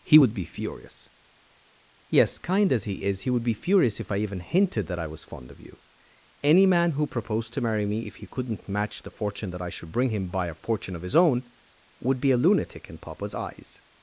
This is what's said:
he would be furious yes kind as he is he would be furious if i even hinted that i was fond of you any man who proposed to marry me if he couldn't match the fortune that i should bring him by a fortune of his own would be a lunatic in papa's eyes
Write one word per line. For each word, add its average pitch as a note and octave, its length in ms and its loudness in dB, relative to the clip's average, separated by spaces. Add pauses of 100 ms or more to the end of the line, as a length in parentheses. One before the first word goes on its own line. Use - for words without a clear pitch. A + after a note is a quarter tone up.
he D3+ 160 8
would A#2+ 180 8
be F#2 100 -4
furious D2+ 680 -10 (1000)
yes B2 280 4
kind F#3+ 340 2
as A2+ 120 0
he G2 180 -4
is G2 200 -2
he B2+ 80 0
would A#2+ 120 0
be A#2 100 0
furious D#3+ 480 2
if G#2 100 -8
i G2 60 0
even G2+ 240 -2
hinted E3 460 0
that F2 120 -4
i E2 80 -4
was D#2 220 -10
fond C2+ 220 -10
of D2+ 100 -16
you - 200 -16 (640)
any E3+ 220 6
man F3 280 2
who C#3+ 120 0
proposed A2+ 480 -4
to B2+ 80 -4
marry A2 240 0
me G#2 220 -2
if G2+ 80 -12
he - 100 -12
couldn't B2 420 -6
match G#2 360 -4
the G2 80 -10
fortune G#2 400 -4
that F#2 100 -6
i F2 80 -4
should E2+ 240 -10
bring B2+ 160 2
him G2 200 -2
by F2+ 180 -2
a E2 80 -6
fortune G#2+ 400 -4
of E2 80 -6
his F#2 120 -4
own C#3+ 360 4 (500)
would C3 180 0
be C3+ 120 2
a B2+ 80 4
lunatic C3 500 0
in E2+ 80 -10
papa's G2+ 380 -8
eyes - 480 -10 (200)